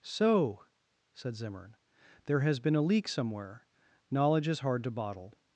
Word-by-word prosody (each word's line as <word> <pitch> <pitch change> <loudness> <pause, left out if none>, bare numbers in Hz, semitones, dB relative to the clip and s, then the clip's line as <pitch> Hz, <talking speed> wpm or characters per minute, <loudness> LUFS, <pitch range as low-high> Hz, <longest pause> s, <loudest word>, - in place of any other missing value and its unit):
"So," 195 - +2 0.5
said 125 -3 -8
Zimmern, 105 -2 -11 0.5
"there 145 0 +2
has 150 -1 +2
been 155 +5 +2
a 150 - +4
leak 200 +7 +2
somewhere; 110 -4 -5 0.4
knowledge 150 +3 +3
is 160 -3 0
hard 125 -3 -1
to 130 - -4
bottle. 100 -3 -8
130 Hz, 150 wpm, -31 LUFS, 110-155 Hz, 0.5 s, a